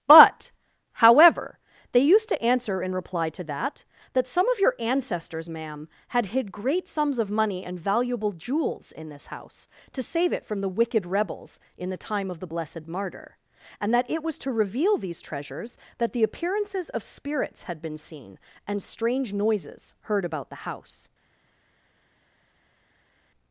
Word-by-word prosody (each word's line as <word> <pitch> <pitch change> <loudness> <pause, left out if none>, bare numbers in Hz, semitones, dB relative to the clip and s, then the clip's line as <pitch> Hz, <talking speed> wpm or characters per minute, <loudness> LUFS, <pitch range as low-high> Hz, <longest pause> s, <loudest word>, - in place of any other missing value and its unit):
But, 305 +1 +11 0.4
however, 275 +9 +8 0.3
they 245 - +6
used 405 - +6
to - - 0
answer 230 -5 +1
in 185 0 -3
reply 175 -3 -2
to 180 +3 -7
that, 160 - -4 0.3
that 255 -1 +2
some 360 - +3
of - - +1
your 390 - +4
ancestors, 175 -10 -1
Ma'am, 155 -2 -8 0.2
had 240 -4 +1
hid 225 0 -2
great 270 - -1
sums 295 -4 0
of 210 -3 0
money 210 -3 0
and 180 0 -7
valuable 215 +3 0
jewels 250 - -3
in 160 0 -11
this 145 -1 -8
house, - - -9 0.3
to 260 - -2
save 340 +8 +1
it - - -3
from 210 -2 -4
the 195 - -1
wicked 225 +1 +1
rebels 195 +1 -3 0.2
in 180 - -5
the 185 - -4
time 200 -1 -3
of 180 -3 -7
the 185 - -8
blessed 165 -1 -6
Martyr; 185 +3 -7 0.4
and 210 +3 0
that 245 +1 +3
it 320 -1 -2
was 325 -2 -2
to 270 - -3
reveal 245 - +2
these 175 - -6
treasures 150 +11 -7 0.2
that 235 -1 -1
the 240 -3 +1
appearances 380 - -1
of - - -4
spirits 290 -1 -3
had 175 -3 -7
been 155 -1 -7
seen, 145 - -7 0.3
and 205 0 -2
strange 235 +2 -1
noises 205 0 -2
heard 205 -3 0
about 155 -5 -5
the - - -12
house.' - - -7
215 Hz, 165 wpm, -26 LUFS, 180-260 Hz, 0.4 s, But